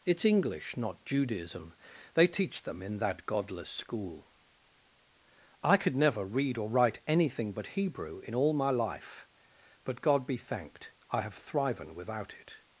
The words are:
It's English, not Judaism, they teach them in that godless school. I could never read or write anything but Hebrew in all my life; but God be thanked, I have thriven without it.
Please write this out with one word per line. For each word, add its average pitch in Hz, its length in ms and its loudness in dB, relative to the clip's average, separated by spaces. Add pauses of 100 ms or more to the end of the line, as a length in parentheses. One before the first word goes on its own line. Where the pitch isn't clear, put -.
It's 175 220 2
English, 160 520 4
not 113 280 -4
Judaism, 95 680 -2 (400)
they 170 120 8
teach 175 360 -2
them 85 180 -8
in 101 160 -4
that 98 300 -2
godless 98 420 -2
school. 92 580 -8 (1400)
I 165 140 6
could 147 180 0
never 131 300 4
read 123 320 0
or 107 100 -2
write 117 380 4
anything 143 480 2
but 104 240 -6
Hebrew 90 420 -4
in - 140 -8
all 139 200 4
my 139 180 0
life; 110 560 -2 (560)
but 120 180 -4
God 143 240 4
be 131 120 -2
thanked, - 540 -10 (200)
I 113 100 2
have 104 140 -8
thriven 123 580 -2
without 95 400 -8
it. - 280 -18 (200)